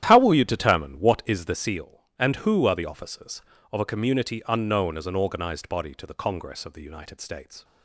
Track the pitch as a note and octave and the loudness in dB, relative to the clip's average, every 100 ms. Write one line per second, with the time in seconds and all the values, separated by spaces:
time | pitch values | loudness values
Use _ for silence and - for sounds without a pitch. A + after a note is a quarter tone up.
0 | - A#3+ C4 D#3+ A#2 A#2 A2 F2 C#2+ C2+ | 10 8 8 4 2 2 4 4 0 2
1 | G#2+ A2+ - G2 E2+ F2+ - F#2 - - | 2 2 -2 -4 -4 -6 -4 -6 -10 -20
2 | _ - B2+ C3+ G#3+ G#3+ A#2 F2 D#2+ C#2 | _ -2 -2 0 0 4 2 2 -4 -10
3 | - - - - _ _ _ G#2 G#2 G#2 | -14 -16 -14 -16 _ _ _ -4 -4 -2
4 | A#2 C3 A#2+ A2 - A2+ G#2+ G#2 F2+ D#2+ | 0 0 -2 -6 -2 -2 2 0 0 -4
5 | E2 F#2 F#2+ - F2 D#2 - F2 D#2 C2+ | -4 -2 -2 -4 -6 -8 -6 -6 -6 -12
6 | - - A2 F2 C#2+ - E2 D#2 C#2+ D#2 | -16 -6 -6 -6 -10 -14 -14 -14 -16 -16
7 | D2+ - - D#2+ - - _ _ | -16 -16 -12 -12 -14 -20 _ _